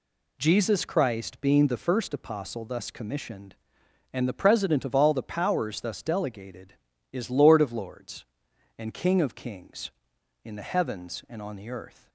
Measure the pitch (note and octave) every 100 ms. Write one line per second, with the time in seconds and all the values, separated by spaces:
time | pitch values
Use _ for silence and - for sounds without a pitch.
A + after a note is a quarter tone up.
0 | _ _ _ _ C#3+ F#3+ G3+ G3+ - E3+
1 | C3 A2+ - - C#3 C#3+ D3 B2 - G3+
2 | - - - G#2 G2 A#2 A2+ A#2+ - -
3 | G#2+ C#3+ - G2+ G2 - _ _ _ _
4 | _ C3 B2+ - G3 A3+ F#3+ D3 B2+ C3+
5 | D3+ C#3 - - F#3 E3+ G#2+ - A#2 G2+
6 | - F3+ D3 G#2 F#2+ F#2 F#2+ _ _ _
7 | _ C3 A2+ B2+ D3+ D#3+ C3+ A#2 F#2 E2
8 | - - _ _ _ _ _ - A2 -
9 | F3+ F#3+ C#3+ - B2+ F#2+ F2 - - _
10 | _ _ _ _ A#2+ G#2+ - F3+ D3+ F#2+
11 | F2 - - A#2 G#2 G2+ G#2+ B2 - _
12 | _